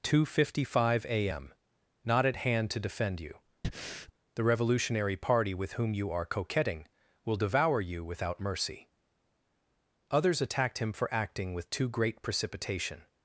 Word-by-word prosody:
Two 150 +1 +5
fifty 145 -2 +1
five 115 -2 +3
A 105 -4 +1
M 70 -7 -6 0.5
not 120 +3 +4
at 135 -2 +3
hand 115 -4 +1
to 115 - -2
defend 100 -4 -3
you, 75 - -12 1.0
the 115 - -1
revolutionary 115 -3 +3
party 115 -3 +2
with 95 +1 -5
whom 115 -2 -1
you 100 -1 -2
are 85 0 -2
coquetting, 100 - -1 0.4
will 110 - +1
devour 105 +8 +3
you 85 -2 -6
without 85 +1 -5
mercy." 100 -1 -3 1.2
Others 155 +2 +4
attacked 130 -2 0
him 110 -2 -2
for 115 - -3
acting 100 -4 -2
with 85 0 -6
too 130 -2 0
great 115 -1 -1
precipitation. - - -3
110 Hz, 150 wpm, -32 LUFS, 95-120 Hz, 1.2 s, Two